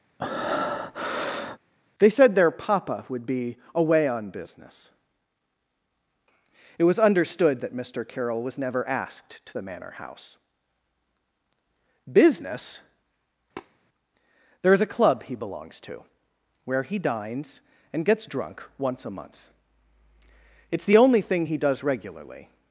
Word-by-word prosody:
They 210 +1 +9
said 250 -1 +6
their 175 -5 +6
papa 200 +1 -3
would 125 -2 -7
be 125 -2 -5 0.2
away 160 -2 +3
on 115 -5 -5
business." - - -16 1.9
It 170 - 0
was 180 +5 +4
understood 175 - +3
that - - -8
Mister 125 -1 -8
Carroll 120 -1 -5
was 130 +1 -8
never 130 -2 -4
asked - - -7
to - - -18
the - - -8
Manor - - -13
house. - - -16 1.7
"Business! - - +3 1.8
There 185 +1 +6
is 195 - +3
a 215 - -1
club 225 - +3
he 130 - -9
belongs - - -11
to - - -14 0.6
where 130 +1 -1
he 205 +9 -6
dines 125 - -6 0.3
and 160 +2 -3
gets 220 +2 +2
drunk 135 -10 -8
once 130 -1 -5
a - - -8
month. 95 -2 -16 1.2
It's 165 0 -4
the 210 +2 +8
only 240 -3 +7
thing 175 -4 -2
he 155 -1 -3
does 140 -3 -1
regularly." 135 -7 -7
150 Hz, 120 wpm, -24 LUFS, 125-195 Hz, 1.9 s, They